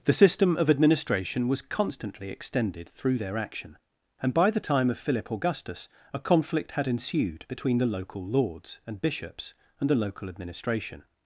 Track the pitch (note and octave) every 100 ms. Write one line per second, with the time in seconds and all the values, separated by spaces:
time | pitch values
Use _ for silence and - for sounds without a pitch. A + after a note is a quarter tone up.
0 | - C3+ G3 - F#3 D#3+ D3+ C3+ D3+ D#3
1 | - G2 F#2 B2+ A#2+ C3 - - G3 -
2 | G#2+ - G2 - - C3 A2 E2+ E2+ -
3 | C3 B2+ G2 G#2+ G#2+ - - - _ _
4 | _ _ B2+ D#3+ G3 G#3+ - C#3 B2+ A#2
5 | - A#2+ - G#2+ F3 - - F2 - _
6 | _ C3+ - E3+ - E3 - - C3+ A#2+
7 | - D#3+ G2+ D#2+ - B2 C3+ A#2+ B2 F#2+
8 | F#2+ G2+ F#2 C3 A2+ D#2+ - - - G#2+
9 | D#3+ - E2 - - - _ _ C#3 C3+
10 | G2+ - G2 F2 F2 F2 - A2+ - D2+
11 | _ _